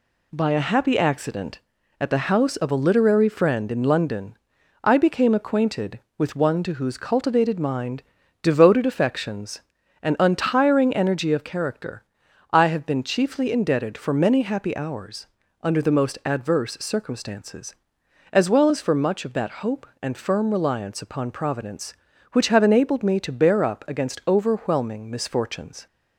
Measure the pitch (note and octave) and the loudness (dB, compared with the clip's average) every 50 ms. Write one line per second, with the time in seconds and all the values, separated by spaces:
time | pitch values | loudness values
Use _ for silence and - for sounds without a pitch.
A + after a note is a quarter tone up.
0 | _ _ _ _ _ _ - D3 D#3+ D3+ D3+ D3+ C#3+ D3 G3+ C4 C#4 C4+ B3 - | _ _ _ _ _ _ -6 -2 0 0 0 0 0 0 0 0 0 2 0 2
1 | - D3+ C#3 - - C#3 - G2 F#2+ - - - _ _ _ _ _ _ _ _ | 2 0 -2 -2 -8 -10 -8 -8 -8 -8 -10 -16 _ _ _ _ _ _ _ _
2 | - C#3 C#3 C#3 C#3 - F#3 A3 C4 C4+ - - E3+ C3+ C#3+ C3+ C3+ E3 G3+ A#3 | -4 -2 -2 -2 0 0 2 2 2 0 0 -4 -2 -2 -2 0 2 4 4 4
3 | A3+ A3 G#3 G#3+ A3 G#3+ - - F#3 D#3 B2+ A2 G#2+ G#2+ A#2 A#2+ B2 C3+ D3+ E3 | 4 4 4 4 4 2 2 0 0 0 0 0 -2 -4 -2 0 2 2 2 2
4 | E3+ C#3 A#2+ G2+ G2 G2 - _ _ _ _ _ _ _ _ _ - - A#3+ C#4 | 2 0 -4 -6 -8 -12 -18 _ _ _ _ _ _ _ _ _ 2 2 4 4
5 | E4 D#4+ - - B3+ A#3+ A3 G#3 - - - G#3+ A3+ A3 - - G#2+ G2 - - | 4 2 2 2 2 4 4 0 -2 -2 0 0 0 0 -2 -4 -8 -8 -10 -14
6 | _ _ _ - D#3 C#3 - C#3 D3+ D#3 D#3+ F3 E3+ F3+ D#3+ C3 C3 B2+ B2+ - | _ _ _ -4 -4 -4 0 0 2 2 2 0 -2 -4 -4 -4 -4 -4 -4 -6
7 | - - A#3 C4 - C4+ A#3+ A#3+ A3+ A3+ A3 F3+ D#3 C#3 C3 B2+ B2 B2 B2+ C3+ | -4 -2 -2 0 0 0 2 2 2 2 0 -2 -4 -4 -2 -4 -6 -6 -8 -10
8 | _ _ _ _ _ _ _ _ - E3 D3+ C#3+ E3 F3+ G#3 B3+ A#3+ C4 - - | _ _ _ _ _ _ _ _ -2 0 6 8 8 8 8 6 2 -2 0 0
9 | D#3 B2+ - - - A#2 G#2+ G2+ G#2 - - - _ _ _ _ _ _ _ _ | -2 -2 -2 -6 -10 -10 -10 -10 -12 -12 -14 -18 _ _ _ _ _ _ _ _
10 | - D#3 - - F#3 F3+ F3+ - - - - B3+ C#4 C#4+ C#4+ C#4 C4 B3+ - - | -4 -4 0 2 2 2 2 0 -2 0 2 2 4 4 4 4 2 2 2 0
11 | F#3 F#3+ F#3+ E3 - D#3+ D3+ C#3+ _ - - F3 E3+ C#3 - _ - - - A2+ | 0 0 0 -2 0 0 -2 -2 _ -8 -6 -6 -6 -6 -6 _ -14 -14 -14 -14
12 | _ _ _ _ _ _ _ _ _ _ - D#3+ E3 E3 D#3+ D#3+ C#3+ - C#3+ C3 | _ _ _ _ _ _ _ _ _ _ 2 4 4 4 2 -2 -2 -2 -2 -2
13 | B2+ - - - C4 C4+ - - C4 B3 A#3+ B3 G#3 - C#3 A#2+ A#2+ A2 G#2 - | -2 -4 -2 -2 -2 -2 -2 -4 -2 -2 0 0 0 0 0 0 -2 -6 -10 -8
14 | - - C#3+ C#3+ D#3+ G#3 B3+ C4+ A#3+ G3 G#3+ G3 - F3 - - D3 D#3+ D3 G#2+ | -4 -2 0 2 4 4 4 2 0 -2 -6 -6 -4 -6 -6 -6 -8 -8 -8 -10
15 | F#2 G2+ A2 - - _ _ _ _ _ _ _ - E3 E3 D#3 D3+ D#3+ D3 C#3+ | -12 -14 -16 -18 -18 _ _ _ _ _ _ _ -4 0 0 2 2 2 2 2
16 | C#3 C3+ - - _ D3+ C#3+ C#3 B2 C#3+ E3+ D3+ A#2 A#2 - - - - - G#3+ | 2 0 -4 -8 _ -4 -4 -4 -2 0 0 0 -2 -4 -10 -12 -8 -6 -6 -6
17 | - - B2 - - - G2+ G#2 - - - - - - - _ _ _ _ _ | -4 -6 -10 -10 -10 -12 -12 -12 -14 -16 -16 -16 -16 -18 -20 _ _ _ _ _
18 | _ _ _ _ _ _ - G3 F#3 F3+ G#3+ C4+ D4+ D4+ D4+ - - - D#3 C#3+ | _ _ _ _ _ _ 2 2 2 4 4 4 4 2 2 0 -2 -2 0 0
19 | C#3+ D#3 F#3 - - C3 B2 C#3 A2+ G#2 - - - A3 C4+ C#4 - _ _ _ | 0 -2 -4 -6 -10 -8 -6 -6 -6 -6 -8 -8 -6 -6 -6 -6 -10 _ _ _
20 | - C3+ B2 - - - F#3+ G#3 A3 A3 G#3 F#3+ E3 C#3+ B2+ A2+ G#2 G2 - - | -8 -8 -8 -6 -4 -2 -2 0 0 -2 -2 0 0 0 -2 -2 -6 -8 -10 -12
21 | - _ - C3+ B2 B2 - - D#3+ D3 C#3 A#2 A2 G#2 G#2 - - - - _ | -14 _ -8 -8 -8 -8 -6 -6 -6 -4 -4 -6 -8 -12 -12 -12 -14 -16 -18 _
22 | _ _ _ _ _ _ - B3 A#3+ - A3 A3+ G#3+ G#3 G#3+ A#3 C#4 - C#4+ B3 | _ _ _ _ _ _ 0 0 2 6 4 6 6 8 6 6 4 2 -2 -2
23 | G#3 G3 F#3+ G3 - - C3 A#2+ D3+ E3 G3+ G#3+ E3 A#2 G#2+ - - - C#3 C3+ | 0 0 0 -2 -2 -6 0 2 4 4 4 2 0 -2 -4 -6 -10 -8 -6 -4
24 | C3+ C3 - - _ - F#3 G#3 G3+ A3+ A3+ G#3 - - E3 C#3+ A#2+ A2 G#2+ G#2+ | -4 -4 -6 -6 _ 2 2 2 2 0 -2 -2 -2 -2 -2 0 -2 -4 -8 -10
25 | A2 A2 A#2 A2+ - - - B2+ A2+ - - - D#2 D2 - - - _ _ _ | -10 -10 -8 -8 -8 -4 -2 -2 -2 -2 -8 -14 -14 -16 -18 -20 -20 _ _ _
26 | _ _ _ | _ _ _